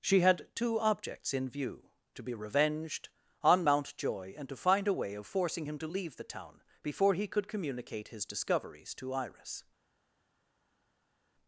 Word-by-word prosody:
She 195 -1 +6
had 185 0 +6
two 230 -1 +1
objects 215 -1 0
in 130 -1 0
view 135 0 -6 0.2
to - - -10
be 125 - -4
revenged 150 +8 +1 0.3
on 180 -1 +8
Mountjoy, 145 - +1
and 145 -3 -9
to 135 - -6
find 195 +5 +4
a 200 - +5
way 100 - -3
of 105 0 -8
forcing 175 -4 -1
him 150 0 -5
to 160 - -5
leave 165 -3 -4
the - - -9
town - - -11 0.2
before 195 +6 +4
he 205 +4 -1
could 205 +1 -1
communicate 135 - -5
his 110 -4 -4
discoveries - - -2
to 130 +1 -6
Iris. 130 -2 -5
150 Hz, 160 wpm, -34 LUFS, 130-190 Hz, 0.3 s, on